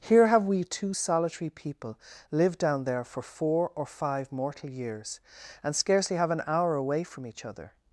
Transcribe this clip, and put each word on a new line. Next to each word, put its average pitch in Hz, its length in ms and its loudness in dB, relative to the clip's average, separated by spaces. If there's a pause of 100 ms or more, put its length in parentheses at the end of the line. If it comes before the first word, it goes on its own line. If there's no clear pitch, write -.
Here 226 220 8
have 220 200 6
we 196 180 2
two 196 320 -4
solitary 165 580 -2
people - 480 -10 (320)
lived 170 280 4
down 147 260 0
there 123 180 0
for - 180 -8
four 165 540 -2
or 147 100 -4
five 139 460 -4
mortal 139 380 -6
years, 117 500 -10 (420)
and 151 140 -4
scarcely 196 400 2
have 170 160 0
an 165 160 0
hour 165 280 2
away 143 280 0
from 131 240 -12
each - 180 -14
other. 95 280 -14 (200)